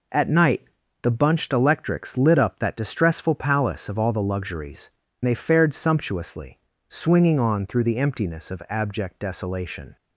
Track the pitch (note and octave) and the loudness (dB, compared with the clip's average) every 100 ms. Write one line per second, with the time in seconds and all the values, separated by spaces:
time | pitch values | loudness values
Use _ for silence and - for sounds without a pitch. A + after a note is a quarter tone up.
0 | _ D3 - D#3 E3 A2 _ _ _ _ | _ -2 2 4 4 2 _ _ _ _
1 | A#2+ A#2 D3 D#3+ - B2+ C3+ D3+ - D#2+ | -2 2 2 2 0 2 4 2 -2 -6
2 | - - C#3 D#3+ G#2+ _ G#2 - G#2+ - | -6 2 4 4 2 _ -4 -4 -6 2
3 | E3 - - D3+ C#3+ C#3+ A#2+ C#2+ - G#2 | 2 2 -2 -2 0 0 0 -4 -6 -2
4 | A2+ G#2+ G2+ G2 F#2+ E2+ D2 C#2+ - _ | 0 0 -2 -2 -4 -8 -10 -14 -18 _
5 | _ _ B2 A#2+ - D#3+ D#3+ - D#3+ D#3+ | _ _ -2 -2 2 4 4 2 0 0
6 | - F2+ E2 E2 C2 - _ _ _ - | -2 -6 -6 -10 -14 -18 _ _ _ -2
7 | D#3+ F3 F3 D3+ A#2 G#2 G2 B2 A#2 A2+ | 2 4 4 4 2 0 -2 0 0 0
8 | C#3+ - F#2+ D#2+ - F#2 - G#2+ G#2+ G#2 | -2 -2 -6 -4 -8 -10 -6 -4 -4 -4
9 | F#2 _ G2+ F2+ F#2 F#2 F2+ - C2 - | -6 _ -6 -4 -4 -4 -6 -10 -14 -20
10 | _ | _